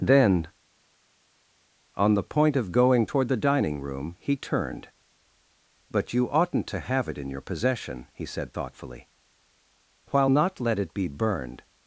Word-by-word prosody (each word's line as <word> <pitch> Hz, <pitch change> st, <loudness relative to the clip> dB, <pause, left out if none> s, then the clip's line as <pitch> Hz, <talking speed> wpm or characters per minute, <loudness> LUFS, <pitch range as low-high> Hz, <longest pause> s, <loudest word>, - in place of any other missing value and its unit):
Then, 105 Hz, -, +5 dB, 1.5 s
on 105 Hz, +2 st, +4 dB
the 100 Hz, -2 st, +2 dB
point 150 Hz, +4 st, +2 dB
of 115 Hz, -9 st, 0 dB
going 125 Hz, 0 st, +5 dB
toward 130 Hz, +1 st, 0 dB
the 130 Hz, 0 st, 0 dB
dining 105 Hz, -, +2 dB
room, 70 Hz, +4 st, -7 dB
he 140 Hz, -, -1 dB
turned. 60 Hz, -, -4 dB, 1.0 s
"But -, -, -2 dB
you 125 Hz, 0 st, +2 dB
oughtn't 175 Hz, 0 st, +1 dB
to -, -, -4 dB
have 130 Hz, -1 st, -1 dB
it -, -, -5 dB
in 70 Hz, -1 st, -7 dB
your 70 Hz, 0 st, -8 dB
possession," 110 Hz, -, -3 dB
he -, -, -9 dB
said -, -, -7 dB
thoughtfully. -, -, -9 dB, 1.0 s
"While 135 Hz, -1 st, +4 dB
not 150 Hz, +7 st, +3 dB
let 115 Hz, -3 st, 0 dB
it 95 Hz, -5 st, -3 dB
be 95 Hz, -3 st, -2 dB
burned?" 70 Hz, -, -3 dB
115 Hz, 150 wpm, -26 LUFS, -, 1.5 s, Then